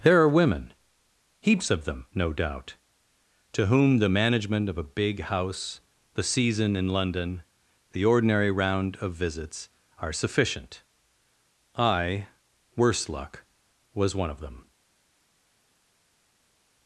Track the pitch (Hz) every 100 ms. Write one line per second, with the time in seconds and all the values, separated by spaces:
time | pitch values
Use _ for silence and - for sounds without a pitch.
0 | 156 175 156 156 160 76 62 _ _ _
1 | _ _ _ _ 208 196 - 87 76 67
2 | - 95 85 76 80 67 - - _ _
3 | _ _ _ _ _ - 101 131 139 127
4 | 104 95 113 120 101 107 101 87 76 -
5 | 104 101 - 95 92 95 - - _ _
6 | _ - - - 120 107 107 98 92 95
7 | 92 90 87 90 - _ _ _ _ 92
8 | 104 120 113 104 104 98 95 95 95 -
9 | 101 85 87 78 78 - - _ _ -
10 | 85 - 110 - 120 - 69 - _ _
11 | _ _ _ _ _ _ _ - 117 90
12 | 87 101 101 _ _ _ _ - 120 98
13 | - 69 69 - _ _ _ _ _ 104
14 | 98 95 85 71 73 67 _ _ _ _
15 | _ _ _ _ _ _ _ _ _ _
16 | _ _ _ _ _ _ _ _